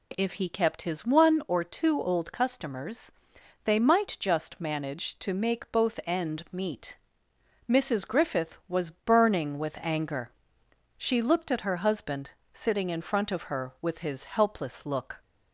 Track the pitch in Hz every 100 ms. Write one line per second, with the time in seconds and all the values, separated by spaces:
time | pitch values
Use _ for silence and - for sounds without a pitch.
0 | _ - 190 - 180 - 165 - 170 156
1 | 233 285 320 311 - 175 170 - 320 294
2 | 180 180 165 - 247 - 147 131 151 233
3 | - _ _ - - _ - 214 240 370
4 | 403 - 190 165 - - 160 147 139 143
5 | - - - 190 226 233 - 233 226 -
6 | - 180 165 156 - 180 190 123 - -
7 | _ _ _ _ _ _ - 254 - 220
8 | - 247 330 180 160 - _ 180 170 -
9 | - 226 226 190 147 143 151 - 165 160
10 | 156 139 117 _ _ _ _ _ _ _
11 | - 240 233 330 - 247 196 175 208 214
12 | - 139 139 _ _ - - 208 180 165
13 | - 202 208 180 - 135 131 _ 170 165
14 | 156 135 - - 208 - 135 - 147 135
15 | - - _ _ _